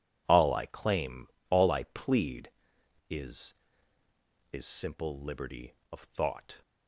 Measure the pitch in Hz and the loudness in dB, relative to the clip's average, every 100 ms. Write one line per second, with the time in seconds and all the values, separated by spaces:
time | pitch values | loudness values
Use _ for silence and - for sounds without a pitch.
0 | _ _ - 87 76 55 - - 107 95 | _ _ 6 8 8 0 -4 -4 -2 0
1 | 67 62 58 _ _ 92 92 71 64 - | -2 -10 -16 _ _ 4 4 2 -4 -10
2 | - 131 73 - - _ _ _ _ _ | 0 0 0 -6 -14 _ _ _ _ _
3 | _ 78 65 - - - _ _ _ _ | _ -8 -8 -8 -10 -12 _ _ _ _
4 | _ _ _ _ _ 69 - - 90 73 | _ _ _ _ _ -8 -4 -2 -4 -4
5 | 80 71 71 71 67 64 60 _ _ - | -6 -4 -8 -8 -8 -10 -14 _ _ -18
6 | - - 76 53 - - _ _ | -12 -2 -2 -2 -16 -20 _ _